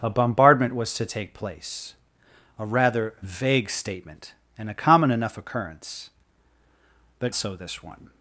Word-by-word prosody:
A 115 - -1
bombardment 125 +3 +5
was 115 -2 -4
to 115 - -3
take 105 -5 -9
place. - - -10 0.6
A 110 - -8
rather 115 -1 +1
vague 115 +5 -1
statement, 90 -6 -9 0.2
and 110 - -10
a - - -8
common 155 +2 +5
enough 115 -2 -3
occurrence; 80 -5 -10 1.1
but 125 - -4
so 100 -3 -4
this 90 -1 -11
one. - - -20
115 Hz, 140 wpm, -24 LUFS, 100-125 Hz, 1.1 s, bombardment